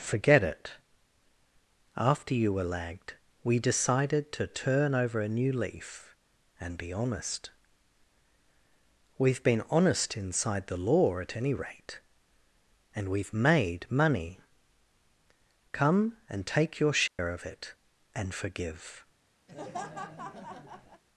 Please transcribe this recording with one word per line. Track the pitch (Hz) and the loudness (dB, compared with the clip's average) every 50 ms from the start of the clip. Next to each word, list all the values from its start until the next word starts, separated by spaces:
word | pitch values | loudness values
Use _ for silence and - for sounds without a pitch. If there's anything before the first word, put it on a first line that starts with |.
Forget | - - - 107 - 143 147 135 95 | -2 -2 -2 2 6 8 8 8 6
it! | 80 73 - _ - - - _ _ _ _ _ _ _ _ _ _ _ _ _ _ _ _ _ _ _ _ _ _ _ | 2 -4 -8 _ -18 -18 -18 _ _ _ _ _ _ _ _ _ _ _ _ _ _ _ _ _ _ _ _ _ _ _
After | - 113 127 147 - - - 135 | 2 4 4 4 2 0 -2 0
you | 120 113 104 95 | 2 2 2 2
were | 95 90 | 0 -2
lagged | 87 87 87 85 85 85 92 _ - - _ _ _ _ _ _ | -2 -2 -4 -6 -8 -10 -12 _ -18 -18 _ _ _ _ _ _
we | 120 120 120 | 2 2 2
decided | 117 131 120 - - - 123 131 143 139 151 151 147 - | 2 2 2 2 2 2 2 2 2 2 0 -2 -2 -4
to | - - 104 | -6 -6 -6
turn | - - - - 135 131 139 147 143 139 | -6 -4 -4 0 2 2 4 4 2 2
over | 127 123 120 113 113 | 2 0 0 0 -2
a | 104 107 | -2 -2
new | 110 117 127 135 131 | 0 0 0 0 0
leaf | 123 104 87 85 80 - - - - - - - _ _ _ _ _ _ _ _ _ | 0 -4 -4 -6 -12 -16 -16 -16 -18 -20 -20 -20 _ _ _ _ _ _ _ _ _
and | 92 87 87 | -10 -10 -8
be | 82 - 87 | -8 -8 -8
honest. | 90 101 120 127 110 - - - - - - - _ _ _ _ _ _ _ _ _ _ _ _ _ _ _ _ _ _ _ _ _ _ _ _ _ _ _ _ _ _ _ _ _ | -4 -4 -4 -4 -4 -6 -6 -8 -8 -8 -10 -18 _ _ _ _ _ _ _ _ _ _ _ _ _ _ _ _ _ _ _ _ _ _ _ _ _ _ _ _ _ _ _ _ _
We've | - 135 131 127 - | 2 2 2 2 4
been | _ 131 117 110 107 - | _ 4 4 4 0 2
honest | - 165 180 175 123 - - - - | 4 4 4 4 4 2 -2 -4 -4
inside | 107 98 92 90 - - 120 101 98 92 | -6 -6 -4 -4 -2 -2 -2 -2 -4 -4
the | - 92 90 | -6 -6 -2
law, | 90 107 143 180 170 110 90 90 | 2 2 4 4 4 4 2 -2
at | 90 - - | -8 -8 -6
any | 113 120 143 127 | -4 -2 -2 -2
rate | - - - - - _ - - - _ _ _ _ _ _ _ _ _ _ _ _ _ _ _ _ _ _ _ | -4 -6 -10 -12 -16 _ -18 -18 -18 _ _ _ _ _ _ _ _ _ _ _ _ _ _ _ _ _ _ _
and | 107 101 | -8 -4
we've | 95 95 101 98 - - | -2 -2 -2 -2 -2 -2
made | 107 117 147 170 156 107 85 87 87 - - | 2 4 6 6 4 2 0 -4 -6 -6 -2
money. | 123 135 156 160 135 92 82 82 92 - _ _ _ _ _ _ _ _ _ _ _ _ _ _ _ _ _ _ _ _ _ _ _ _ _ _ | 0 2 2 2 2 0 -2 -8 -12 -18 _ _ _ _ _ _ _ _ _ _ _ _ _ _ _ _ _ _ _ _ _ _ _ _ _ _
Come | - - 143 147 175 202 214 226 226 _ _ - | -2 2 4 4 6 4 2 2 -4 _ _ -8
and | 104 98 95 | -8 -6 -6
take | - - 151 160 160 - - | 0 2 0 0 0 0 0
your | 151 151 143 | 0 2 2
share | - - - _ - 87 87 | 2 0 0 _ -4 -4 -4
of | 87 90 - | -4 -6 -10
it | 90 - _ - - - _ _ _ _ _ _ _ _ | -14 -14 _ -16 -16 -16 _ _ _ _ _ _ _ _
and | - 101 92 90 | -8 -6 -6 -6
forgive!" | - - 98 - - 90 80 80 82 - - - - - _ _ _ _ _ _ _ _ - - - 415 - - 349 403 415 - - 392 403 - - 349 392 - - - - - 247 - - 339 - - - - - _ _ _ | -6 -8 -8 -6 -6 -8 -8 -8 -12 -16 -18 -18 -20 -20 _ _ _ _ _ _ _ _ -20 -16 -14 -14 -10 -10 -10 -10 -10 -10 -12 -12 -12 -12 -14 -14 -14 -14 -16 -16 -16 -16 -16 -16 -18 -20 -20 -20 -20 -20 -20 _ _ _